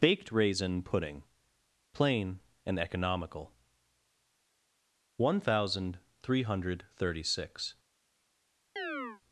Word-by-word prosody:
BAKED 190 +1 +6
RAISIN 95 -4 +3
PUDDING. 80 -6 -2 0.7
(Plain 110 -10 +2 0.3
and - - 0
Economical.) 90 -2 -2 1.6
One 200 - +4
thousand 100 - +1 0.2
three 130 0 +2
hundred 90 -4 -2
thirty 85 -5 0
six. - - -5
95 Hz, 75 wpm, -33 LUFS, 90-110 Hz, 1.6 s, BAKED